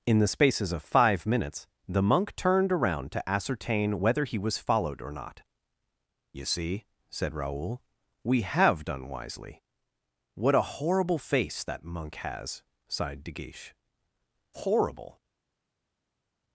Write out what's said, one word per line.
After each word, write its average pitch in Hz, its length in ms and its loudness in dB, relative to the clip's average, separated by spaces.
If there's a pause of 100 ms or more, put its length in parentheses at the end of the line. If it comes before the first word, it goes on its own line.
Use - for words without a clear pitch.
In 110 140 6
the 104 80 6
spaces 110 460 2
of 82 100 -2
five 113 440 4
minutes 107 420 -2 (200)
the 98 140 2
monk 139 340 2
turned 185 360 2
around 87 400 0
to - 180 -4
ascertain 104 720 0
whether 123 260 2
he 123 120 -6
was 104 200 -2
followed 85 440 0
or 67 100 -8
not. - 300 -12 (920)
"You 67 120 -10
see," 87 400 -4 (240)
said 76 240 -4
Raoul, 76 480 -4 (420)
"we 123 180 2
have 101 440 2
done 67 240 -6
wisely." 57 540 -12 (720)
"What 123 180 2
a 127 80 6
horrible 175 560 0
face 120 480 -2
that 69 200 -8
monk 82 320 -6
has," 58 480 -8 (260)
sighed 71 340 -6
De 82 80 -8
Guiche. - 440 -12 (800)
"Horrible!" 78 680 -2 (1300)